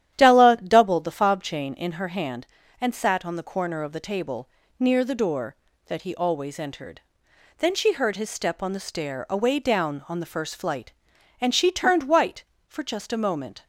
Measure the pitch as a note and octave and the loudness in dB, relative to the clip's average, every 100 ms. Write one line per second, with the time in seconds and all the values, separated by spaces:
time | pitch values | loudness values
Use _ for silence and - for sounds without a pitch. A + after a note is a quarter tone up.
0 | _ - C4 B3 A#3+ A#3 F#3 A3+ G#3 E3+ | _ 6 8 10 8 8 6 6 6 0
1 | D#3+ - G3+ G3 - D#3 C#3 - F3 E3 | -2 0 2 2 -4 -6 -6 -6 -8 -6
2 | F#3 F#3 C#3+ B2 - _ _ _ B3 - | -6 -6 -6 -8 -12 _ _ _ -6 -2
3 | G#3+ F#3 F3 E3+ - F#3+ F3 D#3+ D3+ D#3+ | -2 -2 -4 -8 -6 -6 -4 -4 -6 -8
4 | - G3 D3+ A#2 - _ _ _ B3+ B3+ | -8 -8 -6 -10 -12 _ _ _ 2 2
5 | B3 B3 G3 C#3+ A2+ _ _ _ _ D#3 | 0 -2 -2 -2 -6 _ _ _ _ -8
6 | F#3 - F3 D3+ C#3 D3 D3 - A2 D2+ | -8 -4 -2 -2 -6 -8 -10 -10 -18 -18
7 | _ _ _ _ _ _ E4 G4 A4 D4+ | _ _ _ _ _ _ -2 2 0 2
8 | A#3+ F#3+ G#3+ - F3 - F#3+ F#3+ - - | -2 -2 -8 -4 -4 -4 -6 -6 -8 -8
9 | D3 C3 - G3 A#3+ C#4+ B3+ G#3 D#3 C#3+ | -6 -8 -6 -2 0 0 0 0 0 -6
10 | - E3+ E3 E3 D#3 - F3+ C#3 - _ | -8 -8 -6 -8 -8 -8 -6 -6 -10 _
11 | _ _ _ _ B3 - F4+ F#4 F#4+ F4+ | _ _ _ _ -2 2 0 2 2 2
12 | C4+ D#4+ - - _ _ _ - C#4 G#3+ | 4 2 2 -6 _ _ _ -12 -8 -8
13 | - A3+ G#3 D#3+ B2+ - | -6 -4 -2 -4 -8 -14